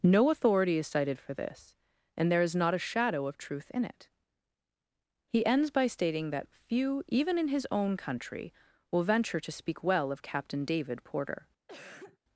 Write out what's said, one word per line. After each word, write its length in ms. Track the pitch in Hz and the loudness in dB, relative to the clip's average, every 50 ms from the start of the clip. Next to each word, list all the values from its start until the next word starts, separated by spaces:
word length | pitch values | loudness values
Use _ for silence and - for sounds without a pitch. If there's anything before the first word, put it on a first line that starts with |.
| - | 8
No 280 | 180 185 202 247 302 | 8 8 8 6 4
authority 480 | 320 - - 233 202 190 190 180 165 160 | 4 4 4 4 4 4 4 2 2 0
is 80 | 151 | -2
cited 320 | - - 151 143 135 135 - | 0 0 0 0 0 -2 -6
for 160 | - - 135 | -8 -10 -8
this, 400 | - - - - - - - _ _ _ _ _ _ _ _ _ | -6 -6 -8 -8 -14 -20 -20 _ _ _ _ _ _ _ _ _
and 140 | - 165 170 | 0 0 2
there 100 | 170 175 | 4 2
is 140 | 175 170 165 | 2 2 2
not 180 | 180 170 170 180 | 2 2 2 0
a 60 | 175 | 0
shadow 480 | - - - 233 240 240 180 143 139 | -4 -2 -2 0 0 0 0 -2 -4
of 100 | 139 143 | -4 -8
truth 320 | - - - 143 143 - - | -10 -10 -8 -8 -8 -8 -6
in 140 | - 254 233 | -4 -4 -4
it. 240 | - - _ - _ _ _ _ _ _ _ _ _ _ _ _ _ _ _ _ _ _ _ _ _ _ _ _ | -4 -6 _ -20 _ _ _ _ _ _ _ _ _ _ _ _ _ _ _ _ _ _ _ _ _ _ _ _
He 180 | _ - 226 - | _ 0 2 2
ends 240 | - 254 277 302 294 | 4 4 4 2 2
by 160 | - 269 262 | 2 2 0
stating 460 | 240 - - 180 165 156 156 160 156 | 0 0 0 -2 0 0 -2 -4 -2
that 200 | 147 139 - _ | -4 -6 -6 _
"few 520 | _ _ _ _ 226 247 262 269 277 277 - | _ _ _ _ -2 0 0 0 -2 -4 -4
even 300 | - - 247 302 359 349 | 0 0 0 2 2 0
in 120 | 339 320 285 | 0 0 0
his 180 | 269 285 - - | -2 -2 -2 -2
own 280 | - 208 202 196 196 | -2 0 0 0 -2
country 540 | 185 - - 127 120 - - - - - - _ _ _ _ _ _ _ _ | -2 -4 -6 -6 -6 -6 -8 -10 -10 -10 -10 _ _ _ _ _ _ _ _
will 140 | - 175 170 | 0 0 2
venture 360 | 185 214 226 220 - - 160 | 2 2 2 2 0 -4 -4
to 120 | - - | -4 -6
speak 320 | 151 - - - 156 - - | -12 -6 -6 -6 -6 -2 0
well 280 | 180 185 170 143 135 | 0 2 2 0 -2
of 120 | 139 - - | -4 -6 -8
Captain 420 | - - 143 - - - 143 143 | -6 -6 -6 -6 -4 -4 -4 -2
David 380 | 131 160 165 139 127 120 123 _ | -2 -2 -2 -2 -4 -6 -8 _
Porter." 440 | - - 147 139 - - - - _ _ _ _ - 359 - - - - - 370 - _ _ _ _ _ | -6 -6 -4 -4 -4 -6 -10 -10 _ _ _ _ -20 -18 -18 -16 -18 -18 -18 -20 -20 _ _ _ _ _